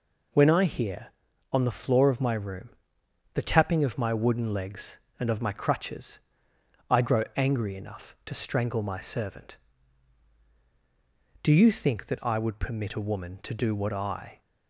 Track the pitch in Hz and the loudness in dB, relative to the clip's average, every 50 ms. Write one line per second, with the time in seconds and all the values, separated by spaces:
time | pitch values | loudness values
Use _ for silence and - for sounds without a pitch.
0 | _ _ _ _ _ _ _ 147 143 151 160 180 196 156 - - 117 101 90 - | _ _ _ _ _ _ _ 6 6 8 6 6 2 0 0 -2 -4 -4 -4 -8
1 | - - _ _ _ _ _ _ _ _ - 131 127 123 - - - - 127 127 | -12 -18 _ _ _ _ _ _ _ _ 0 2 2 2 -2 -4 -2 2 4 4
2 | 139 139 127 120 131 123 117 110 101 101 95 90 - - - _ _ _ _ _ | 4 4 2 0 -2 -2 -2 -4 -4 -8 -8 -10 -12 -16 -20 _ _ _ _ _
3 | _ _ _ _ _ _ _ - - - - 165 156 - 170 160 147 127 - - | _ _ _ _ _ _ _ -4 -2 4 4 4 4 4 2 2 2 0 0 -2
4 | 120 113 117 110 113 120 117 117 117 110 104 98 92 98 104 - - - - _ | 0 0 0 2 2 2 2 2 0 -2 -2 -2 -4 -6 -8 -10 -10 -12 -12 _
5 | _ _ _ _ 127 117 113 107 117 104 - - - - 139 - - - - - | _ _ _ _ -2 -2 -2 0 -2 -4 -4 -2 -2 -2 -2 -2 -4 -10 -10 -10
6 | - - - - _ _ _ _ _ _ _ _ _ _ _ _ _ _ 131 120 | -12 -14 -14 -18 _ _ _ _ _ _ _ _ _ _ _ _ _ _ 2 2
7 | 123 - 135 110 110 - _ 139 135 135 139 123 113 101 95 95 98 101 104 - | 4 4 2 2 2 -2 _ -2 0 0 0 0 -2 -4 -6 -8 -10 -12 -14 -14
8 | - - - _ _ - 135 - - - - 131 120 120 113 113 104 104 95 90 | -16 -20 -20 _ _ -8 -6 -6 -6 -2 -2 -2 0 0 -2 -2 -2 -2 -6 -4
9 | - - - 131 107 98 - - - - - _ _ _ _ _ _ _ _ _ | -4 -4 -2 -2 -4 -6 -8 -12 -18 -18 -20 _ _ _ _ _ _ _ _ _
10 | _ _ _ _ _ _ _ _ _ _ _ _ _ _ _ _ _ _ _ _ | _ _ _ _ _ _ _ _ _ _ _ _ _ _ _ _ _ _ _ _
11 | _ _ _ _ _ _ _ - - 151 151 160 220 226 196 - - 147 117 101 | _ _ _ _ _ _ _ -2 4 4 6 8 8 6 4 4 0 -2 -2 -2
12 | - - 131 - - 117 110 110 110 113 104 _ - - 117 110 107 98 - - | -4 -6 -6 -4 -2 -2 0 0 0 -2 -2 _ -4 -4 -2 -4 -4 -4 -4 -6
13 | 104 104 104 95 90 87 92 95 - - 120 104 123 110 107 101 101 107 104 98 | -2 -2 -4 -4 -4 -8 -10 -10 -8 -8 -4 -2 0 0 0 0 -2 -2 -2 -2
14 | 98 101 95 92 - - - _ _ _ _ _ _ | -4 -4 -6 -6 -10 -16 -20 _ _ _ _ _ _